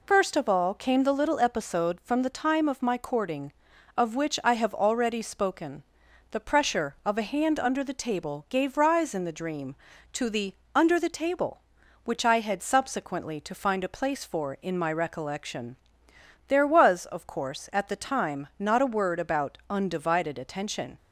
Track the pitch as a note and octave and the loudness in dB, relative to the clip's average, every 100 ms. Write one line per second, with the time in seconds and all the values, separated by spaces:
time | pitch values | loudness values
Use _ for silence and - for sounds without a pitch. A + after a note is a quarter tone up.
0 | - G4 F#4 D4+ A#3+ F#3 F3+ G#3 - C4 | 6 4 6 2 4 4 2 0 2 4
1 | C4+ C#4 D4+ D4+ A#3+ A3+ - F3 E3+ F3+ | 4 2 0 2 2 0 -2 0 0 -2
2 | - B3 B3+ - D#4 D#4 D4+ C4 B3 B3 | -2 0 0 -2 0 2 0 0 -2 -2
3 | - A#3+ F#3+ D3 C#3+ _ _ - - - | -2 -2 -2 -6 -8 _ _ -20 -8 -2
4 | A#3 A#3 D4 - A#3+ A#3+ A3+ - G#3 A#3 | 0 0 -2 0 0 2 0 2 2 2
5 | A#3 A#3 G#3+ - G3 - D3+ C#3+ _ _ | 0 -2 -8 -4 -4 -4 -12 -12 _ _
6 | _ - _ A3 - D4 C#4+ G3 C#3+ - | _ -20 _ -10 2 2 2 -2 -4 -4
7 | G3 G#3 G#3 D4 D#4 D4+ B3 C4 C4+ C4+ | -4 -2 -2 0 0 0 0 -2 -4 -6
8 | B3 F#3 D#3 D3 - B3+ C#4 C#4 D4+ E4+ | -4 -4 -4 -8 -4 -2 0 2 4 4
9 | D#4+ G3 F3 D#3+ E3 D3+ C3+ C#3 - - | 0 -4 -6 -6 -8 -6 -10 -12 -20 -20
10 | _ - A#3 G#3+ G3 - _ C4+ E4 F4 | _ -4 -2 -2 -4 -10 _ 2 4 4
11 | E4+ - E4 F4 D3+ - _ _ _ _ | 0 -4 -6 -2 -4 -6 _ _ _ _
12 | - A#3 A#3+ A3+ G#3+ F#3 - C4 C4 G3+ | -6 0 2 2 2 -6 2 2 2 -10
13 | - F3 D#3 D#3 - F#3+ G3+ F#3+ F#3 - | -6 -8 -6 -10 -10 -4 -2 -2 -4 -4
14 | C#4 C#4 - E3 C#3 C3 F#3 F3+ E3 D#3+ | -4 -4 -6 -4 -4 -6 -4 -2 -2 -2
15 | E3 - D3 D3 - D3 A#2+ C3 _ _ | -4 -4 -6 -8 -8 -10 -10 -14 _ _
16 | _ - - _ _ C4+ C#4+ E4 B3+ F3+ | _ -20 -20 _ _ 2 6 8 6 4
17 | - E3+ - - C3+ C3 - G3 G3+ G3 | -6 -12 -10 -8 -8 -8 -4 -4 -4 -8
18 | - C4 E3+ C#3 C#3+ _ G3+ A#3 C4+ A3 | -4 -2 -2 -4 -10 _ 0 2 2 2
19 | F#3+ E3+ E3 D#3 C#3+ - _ G3+ G3 D#3+ | 0 0 0 0 0 -8 _ -2 0 -2
20 | E3 E3+ D#3 C#3+ F3 F#3+ G#3 - C3 - | 2 2 0 -8 -10 -8 -6 -6 -8 -12
21 | _ | _